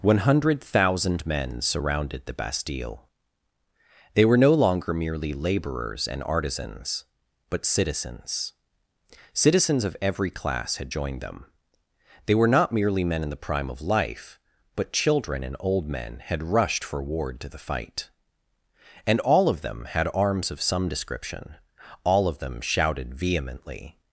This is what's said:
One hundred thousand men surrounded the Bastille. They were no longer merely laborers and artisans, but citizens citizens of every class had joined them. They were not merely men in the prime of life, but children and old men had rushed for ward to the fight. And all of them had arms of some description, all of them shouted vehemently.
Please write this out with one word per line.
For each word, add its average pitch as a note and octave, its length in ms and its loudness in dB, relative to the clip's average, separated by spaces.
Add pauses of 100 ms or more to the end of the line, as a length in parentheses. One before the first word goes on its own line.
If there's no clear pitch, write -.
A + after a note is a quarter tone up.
One G#2+ 160 6
hundred C#3+ 440 4
thousand F#2 640 2
men C2 340 -2
surrounded D2 640 -2
the B1 80 -10
Bastille. A#1 720 -8 (1080)
They A2 100 8
were A#2 120 8
no C3 140 8
longer F#2 440 4
merely D#2+ 360 -2
laborers C#2 760 -2
and C2+ 160 -6
artisans, C2 800 -4 (460)
but F2+ 160 -2
citizens - 840 -4 (800)
citizens D3+ 500 4
of F#2+ 180 -4
every G2 300 0
class - 460 -4
had C2+ 140 -8
joined C#2 320 -4
them. G1+ 260 -12 (800)
They G#2+ 100 4
were A2+ 100 6
not C#3 260 4
merely G2+ 300 2
men E2 220 0
in D2 60 -4
the C#2+ 140 -10
prime C#2+ 240 -2
of C2 140 -8
life, F2 560 -2 (380)
but - 160 -4
children A#2 500 0
and C2 160 -6
old F#2+ 300 0
men A#1+ 360 -6
had E2 300 -2
rushed A2 300 2
for C#2 180 -6
ward C#2+ 380 -4
to C#2 80 -10
the C2+ 100 -14
fight. - 500 -8 (960)
And A2 160 2
all E3 280 4
of F#2+ 140 -2
them A1+ 280 -8
had E2 240 0
arms G2 380 0
of - 100 -8
some F#2 260 0
description, - 680 -8 (480)
all F#2 240 4
of D2+ 100 -4
them B1+ 220 -8
shouted C2 540 -2
vehemently. C#2 840 -4 (140)